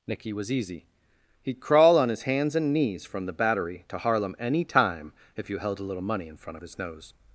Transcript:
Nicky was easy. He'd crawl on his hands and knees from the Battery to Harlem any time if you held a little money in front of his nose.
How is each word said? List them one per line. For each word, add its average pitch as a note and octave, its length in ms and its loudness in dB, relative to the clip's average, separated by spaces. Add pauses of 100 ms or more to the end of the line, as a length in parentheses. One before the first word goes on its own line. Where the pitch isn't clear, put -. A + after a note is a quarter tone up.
Nicky A2 260 -6
was G#2 180 -6
easy. F#2 340 -4 (580)
He'd C3 160 -6
crawl D#3+ 380 8
on B2+ 120 4
his A2 140 -4
hands C#3 320 -2
and D#3 180 0
knees A#2 320 -2
from F#2+ 200 -6
the F#2 80 -6
Battery F#2 560 -2
to F#2+ 80 -8
Harlem G#2 440 0
any C#3 260 -2
time E2+ 480 2 (240)
if - 120 -10
you G2 100 -4
held G2+ 200 -4
a G2 60 -6
little F#2 180 -6
money G2 240 -4
in D#2 100 -16
front D#2+ 200 -14
of D#2+ 80 -14
his - 160 -14
nose. E2 360 -10 (200)